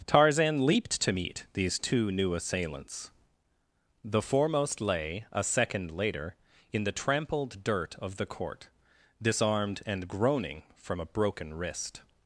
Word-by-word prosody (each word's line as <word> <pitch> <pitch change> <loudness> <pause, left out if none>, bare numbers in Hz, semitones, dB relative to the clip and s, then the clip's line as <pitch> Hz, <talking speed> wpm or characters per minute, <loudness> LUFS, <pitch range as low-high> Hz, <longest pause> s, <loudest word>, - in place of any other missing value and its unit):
Tarzan 150 -2 +7
leaped 175 - +4
to - - +4
meet 90 -3 -3
these 90 -2 +1
two 115 -6 +1
new 95 -2 +1
assailants. 85 -5 -4 0.9
The 110 -1 +1
foremost 145 +1 +2
lay, 95 0 -2
a 100 -1 0
second 105 -8 +1
later, 100 +4 -3 0.4
in 110 -1 0
the 100 - 0
trampled 140 - -1
dirt - - -1
of 95 0 -8
the - - -3
court, - - -9 0.5
disarmed 105 -3 +2
and 95 -5 -4
groaning 105 - 0
from 85 - -6
a - - -5
broken 90 -4 -2
wrist. 90 +2 -6
105 Hz, 135 wpm, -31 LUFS, 90-130 Hz, 0.9 s, Tarzan